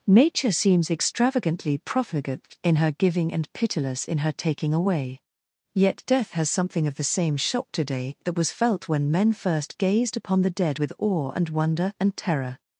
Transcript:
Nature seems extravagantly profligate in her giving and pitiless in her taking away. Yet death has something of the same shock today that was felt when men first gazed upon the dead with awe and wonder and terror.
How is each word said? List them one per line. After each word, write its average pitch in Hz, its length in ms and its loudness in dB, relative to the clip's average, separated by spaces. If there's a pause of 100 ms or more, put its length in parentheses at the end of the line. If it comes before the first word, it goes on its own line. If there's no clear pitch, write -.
Nature 240 440 6
seems 175 380 2
extravagantly 165 880 0
profligate - 840 -4
in 165 140 4
her 156 140 2
giving 170 440 0
and 160 180 -4
pitiless 135 560 -4
in 156 120 0
her 156 120 0
taking 151 400 -2
away. 156 480 -2 (540)
Yet 190 320 2
death 254 260 0
has 160 180 -2
something 175 380 -2
of 143 60 -4
the 147 100 -6
same 160 320 0
shock - 340 -4
today 135 540 -4
that 165 120 -4
was 165 140 0
felt 226 380 -2
when 147 240 0
men 208 220 2
first 156 440 -4
gazed 214 400 0
upon 190 260 0
the 180 120 0
dead 151 240 0
with 147 220 -2
awe 175 320 0
and 175 180 -2
wonder 160 500 0
and 196 160 0
terror. 131 440 -4 (220)